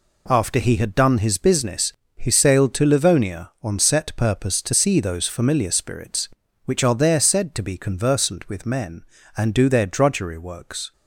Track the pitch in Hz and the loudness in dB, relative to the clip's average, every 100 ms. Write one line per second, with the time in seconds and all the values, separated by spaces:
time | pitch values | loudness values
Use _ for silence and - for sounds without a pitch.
0 | _ _ - 123 104 131 107 107 110 113 | _ _ 0 0 2 0 0 0 0 2
1 | 131 123 110 104 185 170 113 85 - _ | 2 2 0 2 2 2 -2 -6 -8 _
2 | _ - - - 147 135 135 - 147 147 | _ -6 -2 2 4 4 4 2 2 4
3 | 170 165 98 85 82 _ 104 101 - 147 | 4 4 0 -6 -14 _ -6 0 0 0
4 | - - 117 95 101 - - - 196 185 | -4 -2 0 0 -4 -6 -2 0 2 0
5 | 98 87 - - 120 156 92 - - 82 | 0 -4 -6 -2 0 0 -2 -4 -6 -14
6 | - - - - _ _ - 127 123 120 | -8 -8 -8 -14 _ _ -6 0 0 2
7 | 156 156 - 190 180 - 98 90 - 92 | 2 4 2 0 -2 -6 -6 -6 -6 -2
8 | 120 139 - 87 - 98 113 131 92 85 | 0 0 -2 -6 -10 -8 -6 -6 -6 -12
9 | - _ _ - 110 107 135 123 98 - | -20 _ _ -4 0 2 4 2 0 0
10 | 139 - 90 80 87 87 - - - _ | 0 0 -8 -10 -12 -14 -12 -12 -12 _